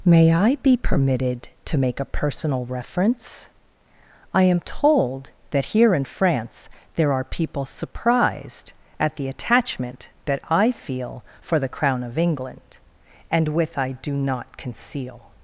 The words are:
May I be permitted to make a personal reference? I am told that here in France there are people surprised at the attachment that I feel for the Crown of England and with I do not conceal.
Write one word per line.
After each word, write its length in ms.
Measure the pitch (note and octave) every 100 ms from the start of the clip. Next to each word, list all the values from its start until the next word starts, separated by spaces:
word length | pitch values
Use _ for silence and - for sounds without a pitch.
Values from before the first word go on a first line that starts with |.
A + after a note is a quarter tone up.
May 300 | F3 E3 E3
I 240 | E3 G#3+ C#4+
be 140 | C4+ B3
permitted 720 | - C#3+ C3+ B2+ B2+ B2 - _
to 120 | - C#3+
make 240 | C3 -
a 60 | C3+
personal 580 | - D3 - D#3 B2+
reference? 880 | B2 B2+ A#2+ - G3+ B3 - - - _ _ _ _ _ _ _ -
I 100 | F#3
am 180 | F#3 F3+
told 720 | - - D4 D4 B2 C3+ C3+ _ -
that 160 | C#3 -
here 280 | G#3 A#3
in 120 | D#3+ C3+
France 640 | - F#3 C3+ A#2 - - - _ -
there 160 | D3+
are 120 | C3 C3
people 400 | - D#3+ C#3+ C3+
surprised 1040 | - - - A#3 B3 D#3 G2 A#2 - - - _ -
at 180 | D#3 -
the 100 | C3+
attachment 840 | - - B3 - - B2 C3+ - _ -
that 140 | C#3 -
I 200 | E3+ A3+
feel 540 | A#3+ - B2+ B2 B2 - -
for 200 | - D#3
the 80 | C3
Crown 340 | - C#3+ B2+
of 160 | B2 B2
England 600 | E3+ D3 B2+ C3+ _ - _ _ _ - -
and 160 | E3 D#3
with 320 | D3+ D#3+ -
I 140 | C3 B2+
do 80 | -
not 460 | C#3+ C#3 B2+ - -
conceal. 720 | C3 A2+ - C#3+ B2 A2+ - -